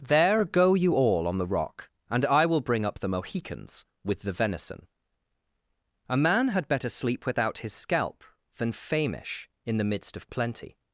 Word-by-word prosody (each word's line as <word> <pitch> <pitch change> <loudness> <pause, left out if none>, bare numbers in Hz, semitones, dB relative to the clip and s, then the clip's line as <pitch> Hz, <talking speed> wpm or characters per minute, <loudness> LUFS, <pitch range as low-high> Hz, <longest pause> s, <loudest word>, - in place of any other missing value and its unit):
There, 165 +10 +5
go 180 +2 +5
you 180 -2 +4
all 110 -10 +3
on 90 - -2
the 90 -1 -1
rock, 100 +2 -4 0.2
and 125 +3 +1
I 145 +3 +6
will 165 -3 +2
bring 115 -4 0
up 105 - -5
the 100 - -3
Mohicans 90 -1 -5 0.2
with 100 0 -3
the 100 0 -3
venison. 95 -2 -3 1.2
A 130 - 0
man 175 - +4
had 190 -9 -1
better 135 -3 +1
sleep 120 0 -1
without - - 0
his - - -2
scalp, - - -1 0.3
than 115 -1 -2
famish 155 +4 -3 0.2
in 115 - -1
the 105 - +1
midst 105 -1 -1
of - - -13
plenty." 120 -2 -5
125 Hz, 175 wpm, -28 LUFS, 105-160 Hz, 1.2 s, I